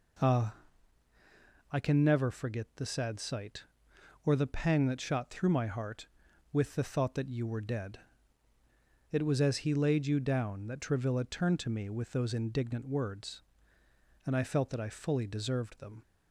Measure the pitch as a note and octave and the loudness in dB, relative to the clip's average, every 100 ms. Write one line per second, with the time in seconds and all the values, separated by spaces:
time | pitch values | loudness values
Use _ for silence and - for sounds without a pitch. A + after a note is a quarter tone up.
0 | _ - C3+ B2 A2+ - - _ _ _ | _ 0 4 4 2 -6 -20 _ _ _
1 | _ _ _ - - _ _ C#3+ - D3 | _ _ _ -20 -20 _ _ -4 4 6
2 | D3 D3 B2+ - B2+ A2+ A2 - B2+ - | 6 4 2 -2 -6 -6 -8 -8 -6 -4
3 | A#2 G#2+ - A2+ G#2 - - _ _ - | -4 -6 -6 -6 -8 -14 -18 _ _ -20
4 | - - - C#3 C#3+ - E3 D#3 C3+ C3 | -20 -4 2 2 2 0 2 4 4 0
5 | - C3 - - F#3 D3+ A2+ G2 G#2+ A2 | -2 -2 -2 0 2 4 0 -4 -8 -10
6 | - _ _ _ _ C#3+ C#3 - C3+ - | -18 _ _ _ _ 0 2 -2 -2 0
7 | B2+ - C3 A#2+ A#2 A2+ G#2+ A#2 F#2+ - | 0 -2 -4 -4 -2 -4 -4 -4 -6 -12
8 | - _ _ _ _ _ _ _ _ _ | -20 _ _ _ _ _ _ _ _ _
9 | _ D3+ D3+ C3+ C#3+ C3+ D3+ C#3+ D3 D3+ | _ -2 2 4 4 4 0 2 4 2
10 | C#3 D3 C3+ C3 A2 G2 G#2+ C3+ - C#3 | 2 0 2 0 0 -4 -8 -8 -2 0
11 | C3 B2+ B2+ - F3 F3 - A2 G2+ A2 | 2 0 -2 0 2 2 0 -2 -2 -4
12 | A#2 C3 A#2+ A#2 A2+ B2 A#2+ A#2+ C3 C#3 | -2 -2 -2 -2 -2 -2 -2 -4 -2 -2
13 | A2+ G2 - - _ _ _ _ _ _ | -2 -6 -14 -16 _ _ _ _ _ _
14 | _ _ - C3 B2+ D3 B2+ A#2 G#2+ - | _ _ -2 0 2 0 0 -4 -6 -6
15 | - C#3 G#2+ G#2+ G#2+ B2+ A2+ - G2+ A2 | -2 0 0 -4 -2 -2 -4 -10 -16 -16
16 | _ _ _ | _ _ _